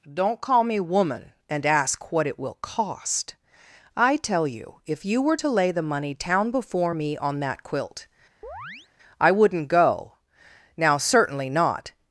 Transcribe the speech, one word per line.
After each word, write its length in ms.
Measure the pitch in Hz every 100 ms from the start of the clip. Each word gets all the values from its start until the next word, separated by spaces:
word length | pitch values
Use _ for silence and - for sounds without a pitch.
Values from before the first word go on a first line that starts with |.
| 151
Don't 300 | 147 196 233
call 220 | - 247
me 160 | 233 214
'woman,' 540 | 170 190 170 113 - _ _
and 160 | 147
ask 480 | 147 151 131 - -
'what 140 | 165
it 140 | 143 -
will 180 | 135 -
cost.' 760 | - - 202 - - - - - _ _ - - _
I 200 | - 247
tell 320 | 294 - 180 151
you, 320 | 113 - - -
if 180 | 151
you 160 | 190 233
were 160 | 285
to 140 | 320 302
lay 220 | 226 185
the 100 | 170
money 320 | 156 147 143
down 400 | 139 175 185 220
before 420 | 254 - 185 170
me 240 | 160 151 151
on 220 | 143 143
that 220 | 139 113
quilt, 440 | - 143 107 - - _ _ _ 480 740 1077 - _ _ - _
I 100 | 160
wouldn't 380 | 196 214 175 143
go 460 | 170 156 95 - _ _ _ - - _ -
now 200 | 160 143
certainly 520 | - 240 - 139 131
not. 440 | 147 160 90 - _ _